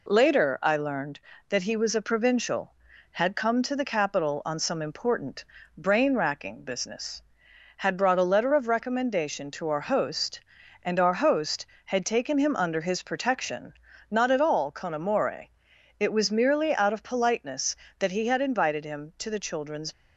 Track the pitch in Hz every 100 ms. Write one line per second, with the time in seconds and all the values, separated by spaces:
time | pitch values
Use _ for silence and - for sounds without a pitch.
0 | - 208 285 285 147 - 156 151 147 139
1 | 143 - - - _ 202 185 220 220 214
2 | 202 226 247 247 - 117 - _ - -
3 | _ - 175 202 220 247 247 277 277 220
4 | 202 196 151 143 - 160 - 165 156 -
5 | 240 226 135 - - - - - 175 208
6 | 277 254 160 143 98 120 143 123 - -
7 | - - - _ _ - - - 196 185
8 | 190 185 180 196 247 294 233 226 254 254
9 | 254 196 151 - 143 - 160 147 - 254
10 | 135 160 - - _ - - - 180 180
11 | 180 180 302 185 156 - - - - 196
12 | 180 226 247 294 294 269 175 160 165 180
13 | - 160 233 254 - 123 - - _ -
14 | - 214 247 262 320 208 143 - 185 151
15 | 180 214 127 - - _ _ _ _ _
16 | 208 214 208 220 254 294 311 - 202 214
17 | - 247 240 240 143 131 - - - _
18 | 190 190 226 254 277 214 160 151 151 147
19 | 151 _ 220 214 - 165 147 151 156 -
20 | _